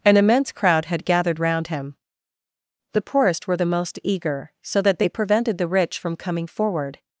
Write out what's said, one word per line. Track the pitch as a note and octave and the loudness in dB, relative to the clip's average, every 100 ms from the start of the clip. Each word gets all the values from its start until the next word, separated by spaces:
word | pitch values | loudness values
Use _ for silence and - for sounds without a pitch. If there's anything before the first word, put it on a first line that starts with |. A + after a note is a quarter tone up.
An | G#3 G3+ | 6 6
immense | G#3 B3 C#4 | 6 4 0
crowd | - F#3+ D#3+ | -2 2 2
had | D#3+ E3+ | 0 -4
gathered | - F3 F3 D#3+ | 0 0 0 -2
round | E3 E3 D#3+ | -2 -2 -4
him. | D#3 C#3 - _ _ _ _ _ _ _ _ _ | -8 -8 -16 _ _ _ _ _ _ _ _ _
The | G#3 | -6
poorest | - C#4 A3+ E3 - | 0 2 2 0 -4
were | F3 | 0
the | |
most | F3 F3 F3 - | 0 0 -4 -6
eager, | - F#3+ E3 C#3 D3 _ | -4 -2 -4 -6 -10 _
so | - G3+ | -4 0
that | G3 F3+ | 0 0
they | F3 | -2
prevented | - G3 G#3+ A#3+ F3+ | -2 0 0 0 -2
the | E3+ | -2
rich | F#3+ E3+ - | 0 -2 -4
from | E3+ | -6
coming | E3 F#3 E3+ E3 | -6 -4 -4 -6
forward. | - G#3+ E3+ C#3 C3+ _ _ | -4 -2 -2 -6 -10 _ _